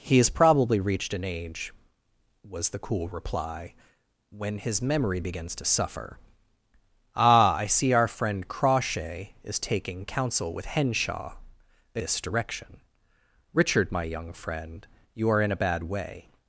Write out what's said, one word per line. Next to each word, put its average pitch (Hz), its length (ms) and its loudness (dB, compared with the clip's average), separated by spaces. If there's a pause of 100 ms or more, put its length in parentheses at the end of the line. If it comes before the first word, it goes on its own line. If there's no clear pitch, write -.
"He 135 140 4
has 123 140 6
probably 135 480 6
reached 95 340 -2
an 92 100 -4
age," 85 500 -8 (720)
was 90 260 -6
the - 100 -6
cool 90 280 -2
reply, 82 680 -6 (560)
"when 104 260 -6
his 107 240 -4
memory 123 380 0
begins 85 340 -6
to - 120 -12
suffer. - 520 -2 (1000)
Ah! 113 400 8
I 101 120 -4
see 127 260 2
our 117 140 4
friend 101 400 -4
Crawshay 101 960 -2
is - 160 -6
taking 95 460 -4
counsel 113 480 -4
with 92 120 -8
Henshaw. 117 720 -2 (560)
They 110 100 -4
this - 240 -4
direction. - 600 -6 (680)
Richard, 143 400 4
my 87 120 0
young 82 280 -8
friend, 82 540 -10 (300)
you 110 140 0
are 107 120 4
in 104 100 2
a 98 120 0
bad 85 180 0
way. 85 480 -8 (180)